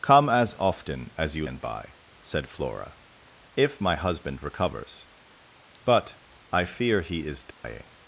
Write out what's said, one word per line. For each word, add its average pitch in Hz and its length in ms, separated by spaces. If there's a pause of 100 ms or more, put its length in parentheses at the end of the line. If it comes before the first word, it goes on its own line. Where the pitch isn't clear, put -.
Come 143 280
as 120 280
often 71 580
as 78 200
you 78 100
and 64 120
by," 55 360 (260)
said 76 260
Flora," 55 520 (580)
if 135 240
my 90 160
husband 78 460
recovers. 71 640 (800)
But 120 300 (360)
I 90 140
fear 110 340
he 85 200
is 73 220
dying." - 440 (220)